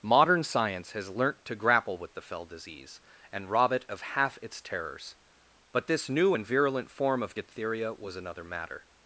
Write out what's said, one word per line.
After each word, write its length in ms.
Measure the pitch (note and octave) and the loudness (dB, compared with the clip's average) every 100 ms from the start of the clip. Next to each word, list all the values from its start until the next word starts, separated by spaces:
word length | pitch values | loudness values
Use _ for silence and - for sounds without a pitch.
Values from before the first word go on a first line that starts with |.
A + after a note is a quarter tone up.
Modern 380 | G#2+ B2 D#3 F3 | 8 8 8 6
science 520 | D3+ C3 A2 F#2 F2+ | 2 0 0 -2 -6
has 180 | A2 G2 | -8 -6
learnt 340 | G2 C3+ - | 0 0 0
to 100 | - | -10
grapple 440 | A2 A2 A#2+ A2 F2+ | 0 4 4 4 -8
with 160 | F2 | -8
the 80 | - | -12
fell 240 | - F2 E2+ | -10 -10 -10
disease 540 | E2 E2+ D2 C2+ - - - - | -14 -14 -14 -16 -20 -20 -20 -10
and 200 | G2 F#2+ | -10 0
rob 200 | A2 B2 | 4 4
it 140 | B2+ - | 2 -4
of 140 | G2+ | -10
half 380 | - C#3 C#3 - | -6 0 0 -2
its 180 | A2+ - | -14 -12
terrors. 540 | - F#2 D#2+ C#2 - - _ _ _ _ _ | -6 -6 -6 -10 -16 -18 _ _ _ _ _
But 140 | B2 | -4
this 240 | - D#3+ - | 0 -2 0
new 240 | C#3 F#3+ | 2 2
and 160 | D3+ G2+ | 2 0
virulent 420 | C3 C#3+ C3 - | 2 2 0 -6
form 320 | - C3+ B2+ | -2 0 0
of 140 | G#2 | -2
diphtheria 640 | - - - A2 A2+ A2+ | -6 -10 -6 -4 -2 -4
was 200 | A2 G2+ | -6 -10
another 280 | F2+ F2+ E2+ | -8 -10 -10
matter. 440 | E2+ F2 E2 C#2 _ _ | -10 -8 -8 -12 _ _